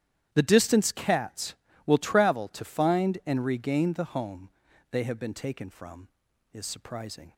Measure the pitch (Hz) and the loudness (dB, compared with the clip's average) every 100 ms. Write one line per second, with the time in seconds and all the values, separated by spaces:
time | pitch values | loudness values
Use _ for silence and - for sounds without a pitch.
0 | _ _ _ 151 147 214 - 226 - - | _ _ _ 0 6 6 8 2 2 -2
1 | - 160 113 - - - _ _ - 147 | 0 0 -2 -10 -12 -12 _ _ 2 2
2 | - 214 202 127 101 - - - 160 180 | 4 4 4 0 -8 -12 -10 0 2 2
3 | 190 180 - 135 127 123 139 143 175 170 | 0 -2 -2 -2 -2 -4 -2 0 0 -2
4 | 170 135 107 90 92 _ _ _ _ 123 | -6 -6 -8 -12 -18 _ _ _ _ -4
5 | 120 113 120 104 139 131 95 - 87 85 | -4 -6 -8 -8 -10 -8 -12 -14 -16 -16
6 | 95 _ _ _ _ 110 98 - - 113 | -20 _ _ _ _ -14 -12 -12 -10 -10
7 | 110 - 82 | -10 -14 -18